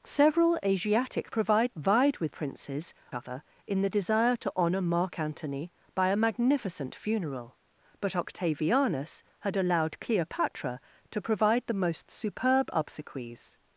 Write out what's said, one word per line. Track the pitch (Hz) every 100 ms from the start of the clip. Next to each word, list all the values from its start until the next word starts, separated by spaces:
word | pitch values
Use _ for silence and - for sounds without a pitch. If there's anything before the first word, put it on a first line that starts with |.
Several | - - 294 320 339 339
Asiatic | 196 190 208 214 254 - -
provide | 226 208 214 240
vied | 170 143 220 285 -
with | 156
princes | - 143 - - 139 170 - _
other | 123 127 127 _ _ -
in | 190
the | 196
desire | 202 185 220 233 247
to | -
honour | - 170 185
Mark | 175 170 180 -
Antony | 156 147 147 139 175 _ _
by | - 185
a | 202
magnificent | 226 214 240 285 190 - 131
funeral, | - - 220 165 131 120 _ _ _ _ _
but | 196
Octavianus | 185 - - 170 147 156 254 262 135 156 - _ _
had | 202 190
allowed | 180 170 160 -
Cleopatra | - 233 - - 311 - 143 123 _ - _
to | 208
provide | - 208 214 240 -
the |
most | 196 180 160 -
superb | - 208 - 254 262 262
obsequies. | 165 - - - 135 117 120 - - _